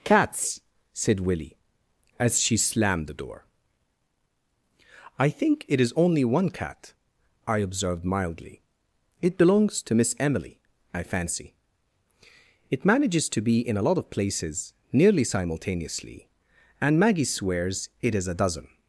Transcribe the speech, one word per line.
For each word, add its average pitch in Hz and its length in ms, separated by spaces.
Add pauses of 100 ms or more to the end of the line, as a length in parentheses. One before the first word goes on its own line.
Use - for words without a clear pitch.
"Cats!" - 580 (320)
said 101 260
Willie, 90 380 (600)
as 120 200
she - 180
slammed 95 500
the 76 80
door. 60 320 (1700)
"I 139 100
think 294 400
it 139 120
is 120 160
only 160 280
one 139 260
cat," - 440 (520)
I 110 120
observed 92 480
mildly. 90 560 (600)
"It 185 140
belongs 202 460
to - 120
Miss 117 240
Emily, 131 440 (320)
I 87 100
fancy. - 500 (1160)
It 139 160
manages 202 440
to 113 120
be 117 180
in 120 160
a 98 60
lot 165 160
of 127 120
places 98 640 (200)
nearly 160 340
simultaneously, 82 1040 (500)
and 147 180
Maggie 180 280
swears 92 640 (120)
it 113 140
is 92 120
a 87 60
dozen." 87 360 (200)